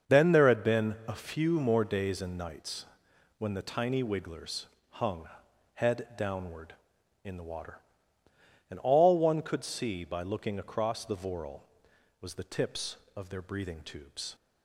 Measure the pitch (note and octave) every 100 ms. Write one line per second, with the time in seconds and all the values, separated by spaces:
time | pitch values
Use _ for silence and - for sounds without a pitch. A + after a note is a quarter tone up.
0 | _ C#3 F3 D#3+ C#3 A2 G#2+ A2+ A2 G#2+
1 | - G#2 - - D#3+ E3 B2+ A2+ G#2 G2+
2 | G2 F2+ F#2 F2+ E2+ D2+ - - - _
3 | _ _ _ _ G#2+ F#2+ - - A#2+ C3
4 | A#2+ G2 F2 D#2+ - - - _ _ -
5 | A#2 E2+ E2 - _ _ _ - A#2+ A#2+
6 | - A#2 G2+ F#2+ F2+ D#2+ E2 - _ _
7 | _ _ G2+ F2+ E2 D#2+ - - _ _
8 | _ _ _ _ _ _ _ F#2+ B2+ C#3+
9 | F3 F3 D#3+ D#3 D3+ C#3+ - - B2 F2+
10 | E2+ F2 F2+ G#2+ A2+ G2 - - A2 A#2
11 | - G2 F#2+ F2 D2+ C#2 _ _ _ _
12 | _ _ F#2 - - - B2 - - -
13 | _ - F#2 G2 F2 G2 F#2 D#2 D2+ D2
14 | C#2 - - - _ _